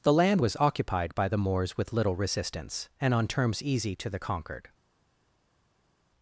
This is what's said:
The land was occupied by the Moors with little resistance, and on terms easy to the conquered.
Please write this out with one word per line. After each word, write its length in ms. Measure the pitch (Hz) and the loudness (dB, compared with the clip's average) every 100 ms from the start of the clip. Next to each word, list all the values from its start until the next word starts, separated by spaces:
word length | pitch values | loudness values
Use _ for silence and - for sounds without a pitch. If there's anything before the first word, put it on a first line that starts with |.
The 100 | 156 | 6
land 280 | 151 185 202 | 6 6 4
was 180 | 117 - | 2 4
occupied 560 | 147 - - 92 85 - | 2 2 -2 -2 -2 -2
by 120 | 98 | 0
the 100 | 104 | 0
Moors 380 | 95 92 92 - | 2 0 0 -2
with 160 | 101 | -2
little 220 | 113 101 | 0 0
resistance, 760 | 90 98 - 90 85 - - - _ | 0 -2 -4 -6 -8 -10 -12 -12 _
and 160 | 135 120 | 0 0
on 100 | 110 | 0
terms 380 | - 123 101 | 0 0 -2
easy 320 | 143 127 113 92 | -2 -2 -2 -4
to 120 | 107 | -6
the 120 | 95 | -6
conquered. 500 | - 90 - 64 - _ _ _ _ _ _ _ _ _ _ _ _ _ _ _ | -6 -6 -6 -14 -16 _ _ _ _ _ _ _ _ _ _ _ _ _ _ _